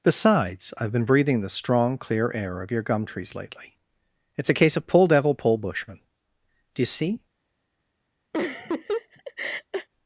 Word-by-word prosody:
Besides, 165 - +4
I've 110 -2 -4
been 120 -1 0
breathing 135 -1 +3
the 95 - -7
strong 125 +1 +2
clear 115 0 -2
air 95 -5 -6
of 90 - -14
your 115 -1 -1
gum 110 -1 -2
trees 95 -3 -8
lately. - - -15 0.6
It's - - -3
a - - +3
case 155 -2 +6
of 165 - -4
pull 180 +2 +7
devil 150 -4 +4
pull 115 -1 +1
bushman. 95 -5 -8 0.7
Do - - -4
you 125 - +1
see?' 190 - +1
120 Hz, 145 wpm, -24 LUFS, 110-145 Hz, 0.7 s, pull